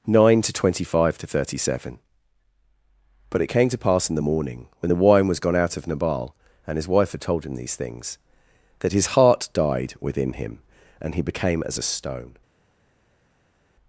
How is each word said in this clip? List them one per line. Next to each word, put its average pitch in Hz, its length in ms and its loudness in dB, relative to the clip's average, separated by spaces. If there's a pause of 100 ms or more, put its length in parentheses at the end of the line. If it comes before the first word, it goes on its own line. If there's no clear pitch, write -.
Nine 110 340 6
to - 120 -4
twenty - 400 -2
five 82 260 2
to 76 80 -12
thirty 67 400 -4
seven 62 320 -6 (1300)
But 85 140 0
it - 20 2
came 123 240 2
to 123 80 -4
pass 92 320 0
in 80 60 -2
the 76 80 -2
morning, 71 460 -4 (120)
when 87 120 -2
the 87 120 2
wine 98 240 8
was 90 140 0
gone 87 160 0
out 87 200 0
of 87 120 -10
Nabal, 73 480 -4 (320)
and 78 80 -6
his 78 120 -4
wife 95 260 2
had - 80 -10
told 80 260 -4
him 67 80 -8
these 62 200 -8
things, 60 440 -10 (600)
that 87 100 0
his 98 260 2
heart 127 360 4
died 67 460 -2
within 67 340 -4
him, 58 260 -10 (420)
and 78 140 -6
he 80 80 -2
became 85 420 -2
as - 140 -6
a 60 40 -6
stone. 62 540 -8 (1500)